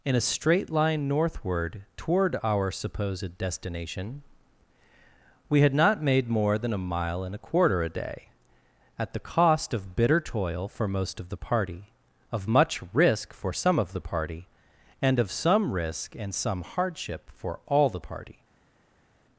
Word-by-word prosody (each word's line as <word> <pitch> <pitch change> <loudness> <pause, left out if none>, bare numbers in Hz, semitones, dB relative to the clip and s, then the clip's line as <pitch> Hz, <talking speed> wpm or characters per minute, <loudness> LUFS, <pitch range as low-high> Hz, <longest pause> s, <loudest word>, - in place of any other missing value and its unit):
In 135 -2 +1
a 120 - +3
straight 170 - +2
line 155 -2 +2
northward, 105 - -1
toward 185 +2 +1
our 100 -3 +1
supposed 95 -3 -5
destination, 95 - -6 1.3
we 150 - +5
had 145 -1 +6
not 205 +7 +5
made 130 -4 +3
more 105 -2 +2
than 120 +2 -3
a 95 -4 -2
mile 85 +1 -3
and 95 +2 -7
a - - -12
quarter 165 - +3
a 85 - -2
day; - - -8 0.7
at - - -5
the - - -4
cost 160 -4 +3
of 95 -5 -5
bitter 135 +9 +5
toil 95 - -4
for 110 - -3
most 95 -1 -3
of 90 - -10
the 100 - -7
party, 100 -4 -3 0.4
of 110 -5 -4
much 155 +8 +4
risk - - +4
for - - -5
some - - +2
of - - 0
the - - -5
party, 80 +1 -5 0.5
and 130 -2 +3
of 100 -6 +1
some 195 +5 +3
risk 85 -3 -4
and 100 -3 -7
some 90 +1 -1
hardship 180 - -4
for - - -8
all 145 -1 +5
the 90 -6 -7
party. - - -13
105 Hz, 160 wpm, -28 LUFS, 95-145 Hz, 1.3 s, had